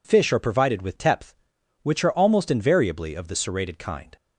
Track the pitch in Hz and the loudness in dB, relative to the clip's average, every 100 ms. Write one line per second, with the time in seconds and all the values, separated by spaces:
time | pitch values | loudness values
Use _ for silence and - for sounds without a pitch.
0 | _ 214 170 120 120 107 135 104 92 - | _ 2 4 0 0 0 0 -2 -6 -2
1 | 156 107 - _ _ _ _ _ 147 156 | 0 0 -6 _ _ _ _ _ -4 0
2 | 175 - 202 214 - 127 107 180 104 80 | 0 2 2 2 0 0 2 2 2 -4
3 | 80 76 85 92 - 92 92 80 - 76 | -8 -8 -8 -8 -6 -4 -6 -8 -10 -10
4 | 69 - _ | -12 -20 _